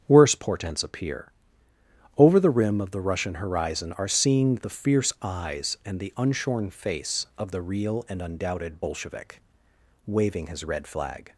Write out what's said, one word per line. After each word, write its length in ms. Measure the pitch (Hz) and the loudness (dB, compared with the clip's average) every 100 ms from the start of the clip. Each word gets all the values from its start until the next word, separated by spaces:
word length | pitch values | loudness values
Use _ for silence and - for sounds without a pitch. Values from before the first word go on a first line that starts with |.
| - | 10
Worse 280 | 147 143 | 8 8
portents 480 | - - 90 85 78 | 4 -4 -6 -6 -6
appear. 480 | - - 82 65 - _ _ _ _ _ _ _ _ - | -8 -8 -8 -8 -12 _ _ _ _ _ _ _ _ 8
Over 220 | 151 190 | 8 8
the 100 | 185 | 6
rim 320 | 120 107 104 | 4 2 0
of 100 | 98 | -2
the 100 | 98 | -4
Russian 340 | 92 90 101 | -2 -2 -4
horizon 580 | 82 98 87 82 80 - | -6 -4 -2 -2 -4 -8
are 140 | - 98 | -8 -2
seen 480 | - 143 135 131 | 0 2 4 4
the 140 | 120 107 | 0 -4
fierce 440 | - 139 139 127 - | -4 0 2 0 -6
eyes 560 | 101 92 82 71 71 - | -8 -6 -6 -6 -8 -10
and 140 | - 92 | -10 -8
the 140 | 98 - | -8 -2
unshorn 520 | 131 131 - 120 98 | -2 0 -2 -4 -6
face 580 | - 104 78 - - - - | -6 -6 -6 -6 -8 -8 -10
of 140 | 101 | -8
the 100 | 92 | -6
real 440 | 87 101 104 113 - | -6 -4 -4 -4 -6
and 120 | 92 | -10
undoubted 600 | 87 82 90 90 85 80 | -8 -6 -6 -6 -8 -8
Bolshevik, 600 | 78 76 - - - - _ _ _ _ _ _ - | -8 -8 -10 -14 -16 -20 _ _ _ _ _ _ -4
waving 400 | 107 104 92 76 | 0 0 -2 -8
his 180 | 82 | -10
red 220 | 78 76 - | -6 -6 -6
flag. 400 | - 69 64 - | -6 -6 -10 -18